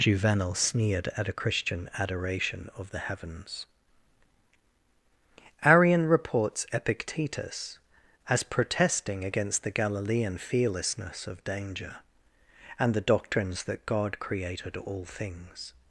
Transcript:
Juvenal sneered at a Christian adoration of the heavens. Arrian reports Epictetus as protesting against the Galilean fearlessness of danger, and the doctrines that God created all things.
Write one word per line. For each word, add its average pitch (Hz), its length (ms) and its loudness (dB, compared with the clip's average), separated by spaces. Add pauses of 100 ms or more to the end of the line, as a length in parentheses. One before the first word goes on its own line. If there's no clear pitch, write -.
Juvenal 98 540 2
sneered 104 600 0
at 104 140 -2
a - 20 -4
Christian - 560 -2 (120)
adoration 92 760 -4
of 95 140 -10
the - 80 -8
heavens. - 680 -10 (2000)
Arrian 170 460 8
reports - 640 2
Epictetus - 1040 -4 (500)
as 123 140 4
protesting - 840 0
against 101 380 -2
the - 80 -4
Galilean 104 720 0
fearlessness 101 880 -2
of 92 160 -12
danger, 98 540 -8 (800)
and 120 160 4
the 107 40 2
doctrines 101 680 2
that - 200 -6
God 104 320 -2
created 92 580 -6
all 95 300 -8
things. 87 680 -10 (160)